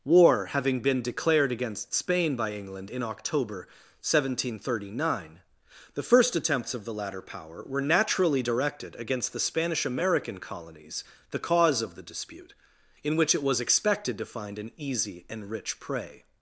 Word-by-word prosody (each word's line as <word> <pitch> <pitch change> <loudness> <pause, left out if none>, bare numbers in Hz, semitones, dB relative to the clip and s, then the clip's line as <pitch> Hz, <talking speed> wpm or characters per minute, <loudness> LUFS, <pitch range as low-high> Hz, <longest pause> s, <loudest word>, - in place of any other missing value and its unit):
War 170 +4 +7
having 135 -2 0
been 130 0 +1
declared 140 +3 +2
against 120 -4 -5
Spain 175 -5 +2
by 110 -3 -2
England 95 -1 -9
in 125 +3 -5
October, 110 - -3 0.3
seventeen 130 -6 +1
thirty 110 +2 -4
nine, 85 - -2 0.5
the - - -4
first 245 0 +6
attempts 135 -6 0
of 120 -3 -7
the 115 - -5
latter 100 -2 -6
power 80 -3 -12
were 140 +1 -2
naturally 165 -2 +3
directed 130 +5 -2
against 120 +1 -2
the - - -6
Spanish 165 0 +1
American 170 - 0
colonies, 80 -3 -9 0.3
the - - -3
cause 165 -7 +4
of - - -7
the - - -14
dispute, - - -10 0.5
in 150 +1 0
which 160 -1 +5
it - - -1
was 135 -3 +2
expected 210 - +3
to - - -5
find 105 -2 -9
an 110 +2 -8
easy 110 - -3
and 110 -2 -9
rich 110 -3 -5
prey. - - -7
125 Hz, 165 wpm, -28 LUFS, 105-150 Hz, 0.5 s, War